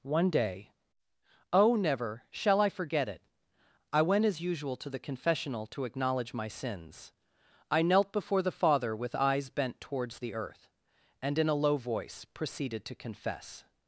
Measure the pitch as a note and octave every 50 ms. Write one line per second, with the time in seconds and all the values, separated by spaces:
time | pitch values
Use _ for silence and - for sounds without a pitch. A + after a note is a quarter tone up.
0 | - C3+ D3 D#3+ F3+ F#3 D3 C#3 A2+ G2+ F#2 G2 G2+ _ _ _ _ _ _ _
1 | _ _ _ _ _ _ _ _ _ _ - F#3+ G#3 A3+ A#3+ A3 F#3+ D#3+ C#3 A#2+
2 | B2 G#2+ A2 B2 _ _ - - - G#3+ G3 G3+ G#3 G3+ - - F3 C#3+ E3 D3+
3 | C3 A2 F#2 - _ _ _ _ _ _ _ _ _ _ _ _ _ _ - D3+
4 | D#3+ E3 G3 G#3 A3 G#3+ F3+ D3 E3+ F3+ F3 C#3+ D3 C#3 B2+ - - C#3+ C3 B2+
5 | - - C3+ - - E3+ E3 - - D3 B2+ A2 A2 - - - C3 A#2 - C3+
6 | C3+ C3 C3 C3 A#2+ - - A#2+ A2 A2 - - - B2 G#2 F2+ E2 D#2 - -
7 | - - _ _ _ _ _ _ _ _ _ _ _ _ D3+ D#3+ E3 F3 F3+ G3
8 | G3+ - - G#3+ - - G3+ F#3+ F3 F3+ - - - D#3+ D3 C3 A#2+ A2+ A2 G#2+
9 | A#2+ B2 - B2+ C3+ C#3 C#3 C#3 C3+ C3 _ D3 C3+ B2+ - _ - - C#3+ C3
10 | B2 A#2+ - - B2 A#2 G2 A2+ G#2 D#2+ - _ - _ _ _ _ _ _ _
11 | _ _ _ _ - C#3+ D3 D#3 D#3 D#3 D3+ D3 D3 D3 D3 C#3 A#2 B2 A2+ G#2
12 | F2 - - - - _ _ - D#3+ - - - C#3+ B2 A#2 G#2+ - - B2+ _
13 | - B2 G2+ - - - E2 - - - - - - _ _ _ _